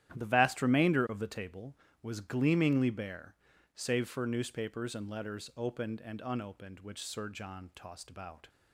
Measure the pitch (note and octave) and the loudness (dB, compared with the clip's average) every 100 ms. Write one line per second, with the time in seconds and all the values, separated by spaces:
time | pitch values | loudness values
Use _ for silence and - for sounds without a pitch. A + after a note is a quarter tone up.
0 | _ A#2+ A2 B2 B2+ - C3 C3+ F3 D3 | _ -8 4 6 6 4 4 6 6 4
1 | A#2+ G#2 G#2+ - F#2 F#2+ B2 - _ _ | 2 -2 -6 -6 -8 -10 -14 -16 _ _
2 | A2+ A2 G2 B2 C#3 E3+ D#3 C3+ B2+ G#2 | -8 -8 -4 4 6 6 6 6 4 2
3 | G2+ F2+ D#2 _ _ _ _ - - B2 | -8 -10 -14 _ _ _ _ -10 0 0
4 | A#2+ - A#2+ A#2 A#2+ - A2 A#2 A#2+ A2+ | 0 -2 -2 0 -2 -4 -6 -6 -6 -6
5 | G#2 G#2+ G#2+ G#2 - - A#2+ A#2+ A2+ A2 | -8 -6 -6 -8 -10 -6 -4 -4 -6 -6
6 | A2+ G#2+ B2+ B2 G#2 - G2 F#2 G2 G2+ | -8 -10 -4 -4 -6 -12 -16 -14 -14 -12
7 | - - G#2 G2+ G2 F#2 F2+ - F2+ F2 | -8 -8 -8 -8 -10 -10 -14 -16 -16 -14
8 | - F2+ F2+ D#2+ - _ _ | -14 -12 -12 -14 -20 _ _